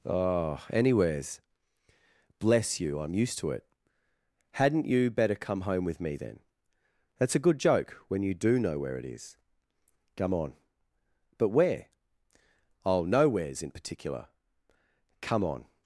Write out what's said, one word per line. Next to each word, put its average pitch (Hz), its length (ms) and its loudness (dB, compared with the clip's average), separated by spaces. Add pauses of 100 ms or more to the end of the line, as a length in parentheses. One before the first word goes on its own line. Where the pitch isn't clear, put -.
"Oh, 87 640 -2
anywheres. 98 720 2 (960)
Bless 110 400 2
you, 73 200 -2
I'm 76 140 -6
used 113 260 0
to 76 120 -2
it." - 160 -8 (840)
"Hadn't 147 340 2
you 123 260 2
better 107 240 2
come 98 260 -6
home 92 240 -2
with 82 140 -4
me, 76 180 -4
then?" 58 220 -12 (800)
"That's - 180 0
a 160 40 4
good 151 200 4
joke, 123 320 2 (160)
when 98 160 -2
you 98 100 0
do 110 260 2
know 85 200 -2
where 65 180 -4
it 62 80 -10
is. 60 320 -14 (800)
Come 95 160 -2
on." 78 220 -4 (800)
"But 110 120 2
where?" 135 400 0 (920)
"Oh, 92 220 2
nowheres 95 560 2
in 73 100 -10
particular. 71 560 -10 (960)
Come 110 220 0
on." 73 240 -4 (180)